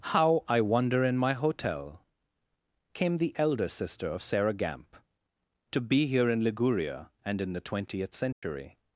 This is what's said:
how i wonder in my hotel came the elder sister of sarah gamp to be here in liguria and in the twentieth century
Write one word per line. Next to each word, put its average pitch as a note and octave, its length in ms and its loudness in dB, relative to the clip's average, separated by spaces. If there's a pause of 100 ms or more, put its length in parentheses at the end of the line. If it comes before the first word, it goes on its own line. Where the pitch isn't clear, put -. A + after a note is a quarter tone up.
how D#3+ 460 4
i A#2+ 140 4
wonder B2 420 2
in B2+ 140 2
my B2+ 160 2
hotel F2 720 -4 (880)
came F3 240 0
the E3 200 -2
elder C#3+ 300 2
sister - 400 -6
of D#2+ 160 -4
sarah G#2 320 0
gamp D#2+ 440 -6 (760)
to C3+ 100 0
be C3 260 2
here B2+ 220 4
in A2+ 140 2
liguria G#2+ 680 0 (140)
and G2+ 160 -2
in F#2 120 -2
the F2+ 80 -4
twentieth G2+ 540 -6
century D#2+ 640 -6 (180)